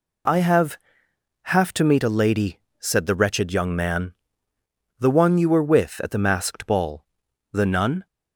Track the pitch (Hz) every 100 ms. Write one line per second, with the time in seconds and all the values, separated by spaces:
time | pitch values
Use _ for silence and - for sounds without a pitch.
0 | _ _ - 170 175 170 156 - _ _
1 | _ _ _ _ - 185 185 - 156 143
2 | 123 107 110 110 101 - _ _ - 107
3 | 87 92 101 - 90 92 90 87 87 87
4 | 90 _ _ _ _ _ _ _ _ _
5 | 131 143 170 175 165 160 147 151 85 -
6 | - 107 98 92 - - - 101 82 76
7 | _ _ _ _ _ 98 98 92 107 277
8 | - _ _